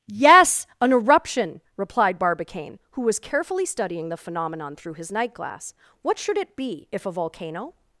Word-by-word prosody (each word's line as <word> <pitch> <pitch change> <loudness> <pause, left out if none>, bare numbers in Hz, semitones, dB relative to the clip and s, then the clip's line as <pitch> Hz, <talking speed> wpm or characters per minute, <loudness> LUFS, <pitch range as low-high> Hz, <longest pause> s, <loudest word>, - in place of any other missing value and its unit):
"Yes, 300 - +7
an 245 +1 +4
eruption," 240 - +2 0.2
replied 195 -2 0
Barbicane, 170 -3 -4
who 260 - -8
was 220 -3 0
carefully 370 +6 -3
studying 175 - -6
the 170 - -8
phenomenon 165 -4 -8
through 165 +1 -14
his 165 +2 -13
night 230 +3 -3
glass. - - -11 0.3
"What 405 - -2
should 415 0 -4
it 395 - -6
be, 265 -3 -9
if 200 - -8
a 195 - -5
volcano?" 175 - -9
200 Hz, 165 wpm, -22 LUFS, 170-265 Hz, 0.3 s, Yes